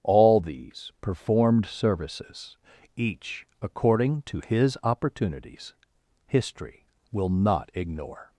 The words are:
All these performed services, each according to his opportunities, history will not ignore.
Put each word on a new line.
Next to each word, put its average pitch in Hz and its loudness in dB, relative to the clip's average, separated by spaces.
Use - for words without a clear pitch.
All 110 6
these 76 -8
performed 113 2
services, - -6
each - -8
according 123 0
to - -8
his 123 2
opportunities, 110 -4
history - -4
will 95 0
not 95 2
ignore. 78 -8